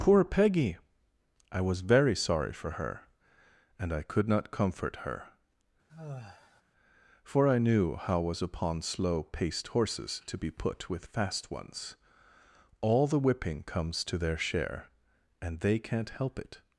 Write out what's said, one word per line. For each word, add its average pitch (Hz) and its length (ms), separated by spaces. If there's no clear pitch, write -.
Poor 196 220
Peggy! 180 540
I 92 100
was 92 200
very 120 340
sorry 78 380
for - 180
her, 58 300
and 82 160
I 76 80
could 104 260
not 107 220
comfort - 560
her, - 240
for 139 240
I 123 100
knew 110 380
how 87 240
was 85 200
upon 85 400
slow 85 420
paced - 440
horses - 600
to - 100
be 80 140
put - 380
with - 220
fast - 400
ones; - 460
all 120 280
the 151 100
whipping 127 460
comes 82 400
to - 120
their 80 200
share, - 520
and 82 180
they 107 220
can't 113 300
help - 280
it. - 220